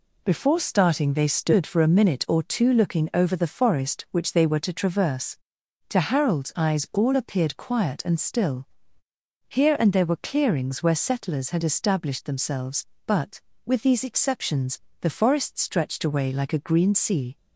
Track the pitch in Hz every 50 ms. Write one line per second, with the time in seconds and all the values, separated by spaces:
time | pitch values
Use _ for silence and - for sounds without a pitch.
0 | _ _ _ _ _ 202 170 - - 269 311 349 - - - 208 185 175 156 -
1 | 151 143 139 151 151 147 - - - - 165 202 156 - - 170 160 156 170 196
2 | 214 190 135 - - - 175 160 160 _ - - 233 254 254 233 208 - - 165
3 | 156 165 - 175 180 165 185 165 180 156 - - 254 233 175 139 135 135 - -
4 | - _ - 175 170 - - 170 165 151 156 151 - - 170 - - 185 170 202
5 | 190 151 135 131 - - - _ _ _ _ _ _ _ _ _ _ _ - 185
6 | 151 - 233 285 302 262 175 139 135 - - - 160 156 151 151 - - - 196
7 | 220 254 269 262 240 - - 190 165 151 - - - - 247 240 196 139 135 -
8 | - 175 170 160 - - - 240 208 151 131 127 131 _ - - - - - -
9 | _ _ _ _ _ _ _ _ _ _ - 254 285 311 302 - 233 208 180 190
10 | 180 160 170 - - - - 294 294 247 170 135 127 131 135 - - 165 165 -
11 | - - 254 240 - - 151 135 127 - - 170 170 160 - - - 208 196 180
12 | - 147 131 - - - 139 131 - - 143 131 127 131 135 - - - - _
13 | _ - 214 170 139 - - - _ _ - - _ - 262 226 - 269 254 226
14 | - 247 - - - 277 254 _ - - 151 135 131 131 - - - - - _
15 | - 165 - - 214 254 285 294 - - _ - - - - 180 151 - - -
16 | - 151 147 143 135 131 131 139 139 - - 147 _ - 165 165 180 196 202 -
17 | - - 202 147 127 123 131 _ _ _ _